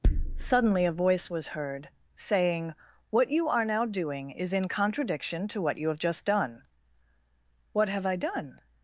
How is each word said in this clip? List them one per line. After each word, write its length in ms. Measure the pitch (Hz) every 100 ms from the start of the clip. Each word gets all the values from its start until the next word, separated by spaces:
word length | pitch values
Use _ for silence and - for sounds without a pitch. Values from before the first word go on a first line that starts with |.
| - - -
Suddenly 520 | - - 247 226 185
a 60 | 175
voice 380 | 165 180 185 -
was 200 | 170 151
heard, 400 | 156 143 139 147 _ _
saying: 580 | - - 196 180 170 165 - - _ _
"What 180 | 220 262
you 200 | 311 320
are 140 | 233
now 200 | 220 214
doing 460 | 233 196 156 139 135
is 200 | - 180
in 160 | 190 190
contradiction 800 | - 208 254 247 151 - 170 202
to 120 | 214
what 160 | 160 -
you 120 | 156
have 100 | 151
just 260 | 170 165
done." 380 | - 208 131 117 _ _ _ _ _ _ _ _ _ _ _
"What 160 | 208 208
have 160 | 196 190
I 100 | 185
done?" 440 | 302 415 143 127 _ _